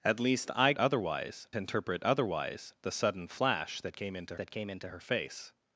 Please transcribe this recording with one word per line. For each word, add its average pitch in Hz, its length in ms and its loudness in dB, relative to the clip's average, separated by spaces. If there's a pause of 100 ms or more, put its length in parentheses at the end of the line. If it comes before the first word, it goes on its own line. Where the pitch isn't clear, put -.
At 107 160 4
least 123 360 2
I 135 220 6
otherwise 98 760 0
interpret 95 480 -2
otherwise 104 680 0 (100)
the 92 80 -2
sudden 95 360 0
flash - 540 0
that - 160 -8
came 98 200 -6
into 87 200 -8
that 92 140 -6
came 107 180 -6
into 95 180 -8
her 92 140 -10
face. - 520 -4 (220)